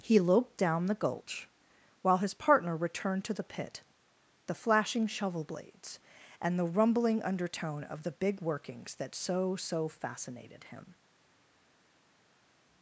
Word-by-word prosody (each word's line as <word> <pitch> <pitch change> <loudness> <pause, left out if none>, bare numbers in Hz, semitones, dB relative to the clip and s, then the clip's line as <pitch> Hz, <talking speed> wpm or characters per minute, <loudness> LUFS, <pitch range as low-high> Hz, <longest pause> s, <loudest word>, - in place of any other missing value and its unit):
He 220 -2 +7
loped 230 +7 +4
down 170 -2 +2
the 210 - +2
gulch, - - -4 0.5
while 185 -1 +6
his 200 +1 -1
partner 270 - +5
returned 190 +4 -2
to 220 - -2
the - - -6
pit, - - -9 0.6
the - - -3
flashing 220 0 +3
shovel 200 -6 -3
blades, - - -12 0.4
and 175 +1 0
the 180 - +2
rumbling 220 +5 +4
undertone 175 -5 -3
of 150 - -10
the 175 - -4
big 195 +2 -2
workings 145 -6 -6
that 135 - -8
so 185 0 -1
so 170 -4 -2
fascinated 125 -6 -10
him. - - -18
185 Hz, 135 wpm, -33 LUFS, 165-215 Hz, 0.6 s, He